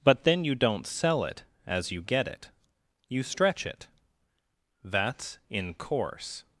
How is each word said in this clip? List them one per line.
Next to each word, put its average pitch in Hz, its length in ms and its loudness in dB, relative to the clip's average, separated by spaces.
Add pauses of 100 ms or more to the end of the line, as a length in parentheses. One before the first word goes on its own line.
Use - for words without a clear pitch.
"But 135 200 6
then 175 200 4
you 143 120 0
don't 113 320 2
sell 160 360 0
it - 200 -6 (240)
as 90 240 -2
you 87 100 -4
get 123 260 -2
it. - 220 -12 (580)
You 127 140 -4
stretch - 460 0
it." - 200 -12 (960)
"That's 98 540 -4 (100)
in 92 280 -6
course. - 680 -6 (160)